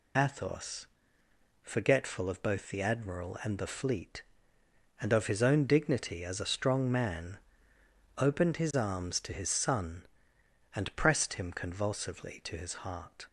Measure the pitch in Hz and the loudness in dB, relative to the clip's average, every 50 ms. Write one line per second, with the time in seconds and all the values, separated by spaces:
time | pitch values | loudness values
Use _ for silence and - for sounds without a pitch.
0 | _ _ _ 135 139 139 - - - 92 90 85 - - - - - _ _ _ | _ _ _ 2 2 2 0 -4 -6 -6 -6 -6 -10 -10 -10 -12 -14 _ _ _
1 | _ _ _ _ _ _ _ _ _ _ _ _ _ - - 117 104 - 139 131 | _ _ _ _ _ _ _ _ _ _ _ _ _ -2 -2 2 6 6 4 4
2 | - - - - 92 95 90 - - 107 101 98 - - - 98 95 104 117 120 | 4 -4 -4 -2 -2 -2 -2 0 0 0 0 0 -2 -6 -4 0 2 0 0 0
3 | 110 95 87 90 87 87 101 - - 110 101 95 95 - - - - 131 127 87 | -2 -6 -6 -6 -6 -6 -8 -6 -4 -4 -2 -2 -4 -6 -4 -4 -2 0 -2 -2
4 | - _ _ - - _ _ _ _ _ _ _ _ _ _ _ _ _ _ - | -4 _ _ -16 -16 _ _ _ _ _ _ _ _ _ _ _ _ _ _ -4
5 | - 104 117 110 104 - 107 95 120 127 143 151 143 123 143 151 151 - 143 110 | 2 4 4 4 4 2 2 4 6 6 6 6 6 6 6 4 6 4 0 0
6 | - - - 85 87 87 95 107 - - - - - 135 131 135 131 127 123 123 | 0 -6 -8 -8 -6 -6 -4 -4 -2 -2 -2 0 2 2 2 4 2 2 2 2
7 | 123 104 85 82 85 87 101 - - _ _ _ _ _ _ _ _ _ _ _ | 2 0 -2 -4 -6 -10 -12 -14 -18 _ _ _ _ _ _ _ _ _ _ _
8 | _ _ _ - 131 143 139 - 180 170 151 - 165 156 139 135 110 101 95 92 | _ _ _ 2 2 2 4 4 2 2 2 0 -2 0 2 0 0 2 0 -2
9 | 90 90 90 - - - - - 92 - - - - - 135 110 90 82 82 90 | -2 -2 -4 -4 -4 -4 -8 -6 -2 -2 -2 0 2 2 2 0 0 -4 -6 -10
10 | - - _ _ _ _ _ _ _ _ _ _ _ _ - 110 95 - - - | -14 -18 _ _ _ _ _ _ _ _ _ _ _ _ -4 -4 -4 -4 -4 2
11 | - 156 147 - - - - - 98 87 90 - - 90 87 101 104 104 104 - | 4 4 4 4 0 -2 -2 -6 -6 -6 -6 -6 -6 -6 -2 -2 -2 -2 -2 -4
12 | - - 87 - - 87 - - _ - - 82 87 85 - - - 98 90 85 | -6 -8 -8 -10 -12 -14 -14 -12 _ -10 -8 -8 -8 -8 -10 -8 -8 -8 -8 -8
13 | 85 - _ - - - | -10 -14 _ -18 -18 -16